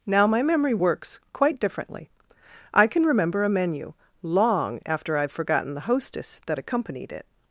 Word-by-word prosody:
Now 200 0 +5
my 220 +3 +3
memory 290 -2 +2
works 180 -5 -1
quite 285 -1 +1
differently. 205 - -5 0.6
I 210 +1 +8
can 325 +7 +2
remember 205 - +2
a 205 - +2
menu 180 -8 -2 0.3
long 190 +3 +1
after 155 -1 -2
I've 145 -1 -1
forgotten 155 -2 -1
the 145 - -8
hostess 245 - -3
that - - -2
accompanied 240 -2 -6
it. - - -11
205 Hz, 160 wpm, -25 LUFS, 165-240 Hz, 0.6 s, I